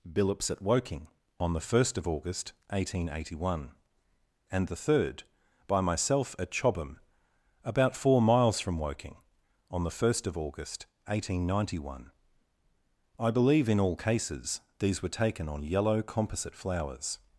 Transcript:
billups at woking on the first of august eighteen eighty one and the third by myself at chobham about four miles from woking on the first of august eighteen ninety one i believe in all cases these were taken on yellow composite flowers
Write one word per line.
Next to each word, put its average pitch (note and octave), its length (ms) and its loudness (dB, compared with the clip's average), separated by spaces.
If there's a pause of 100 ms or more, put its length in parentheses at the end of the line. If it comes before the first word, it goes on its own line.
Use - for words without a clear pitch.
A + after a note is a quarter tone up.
billups G2 420 0
at F2 120 -6
woking F#2+ 480 0 (300)
on E2+ 140 2
the D#2+ 80 0
first B2 340 2
of F2 120 -2
august F2 460 -4 (180)
eighteen F#2 360 -2
eighty D#2+ 400 -6
one D#2 280 -4 (760)
and F#2 200 0
the F2+ 60 -4
third A2+ 500 0 (420)
by G2 140 2
myself F#2+ 580 0
at F2+ 140 -6
chobham F2 480 -2 (640)
about B2+ 340 0
four C3+ 260 4
miles A2+ 380 6
from F2+ 180 -4
woking D2 380 -8 (560)
on F2 140 -2
the E2 100 -4
first A#2 320 0
of E2 100 -4
august D2+ 500 -8 (220)
eighteen F#2+ 380 -2
ninety F#2+ 380 -2
one C2 260 -12 (1080)
i A#2 100 2
believe B2+ 380 6
in G#2 100 4
all F#2 160 4
cases D#2 640 -2 (200)
these G2 220 0
were F#2 220 -2
taken G2+ 240 -2
on D2 160 -6
yellow G#2 400 2
composite - 540 -4
flowers D#2+ 600 -6 (200)